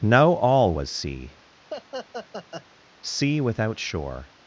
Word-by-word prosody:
Now 125 +10 +7
all 130 - +3
was 70 -5 -5
sea, 65 -3 -9 1.6
sea 145 +1 -1
without 110 -3 -3
shore. 70 -6 -7
110 Hz, 95 wpm, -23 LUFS, -, 1.6 s, Now